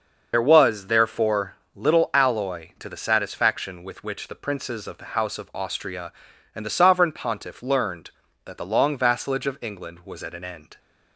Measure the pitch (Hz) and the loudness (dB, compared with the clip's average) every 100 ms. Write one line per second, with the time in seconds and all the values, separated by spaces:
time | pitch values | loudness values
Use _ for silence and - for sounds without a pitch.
0 | _ _ _ 120 123 160 127 107 95 113 | _ _ _ 0 8 8 8 2 0 2
1 | 113 - 110 107 95 - _ - 120 165 | 2 2 0 2 -2 -10 _ -2 2 4
2 | 165 139 131 110 98 85 80 _ 101 87 | 4 4 4 2 -4 -6 -12 _ -14 -10
3 | - 110 101 - 113 - - 90 92 92 | 0 0 0 0 0 0 -12 -10 -12 -10
4 | 104 101 - - - 143 - 113 98 - | -10 -8 -10 -10 -6 -6 -6 -8 -8 -12
5 | 104 117 107 - 98 101 95 - 101 90 | -6 -2 -2 -4 -10 -8 -6 -6 -8 -8
6 | 87 _ - _ _ 113 107 - 180 185 | -10 _ -20 _ _ -10 -8 4 4 6
7 | 170 - 123 107 90 - 123 135 104 87 | 2 0 -4 -4 -8 -10 0 0 0 -6
8 | - _ _ _ - 90 90 110 143 135 | -12 _ _ _ -16 -10 0 2 2 2
9 | 123 120 - 131 135 135 117 95 85 90 | 0 0 -2 -2 -4 -6 -10 -8 -12 -12
10 | 92 87 87 87 90 85 76 - _ _ | -12 -10 -10 -10 -10 -12 -18 -20 _ _
11 | _ | _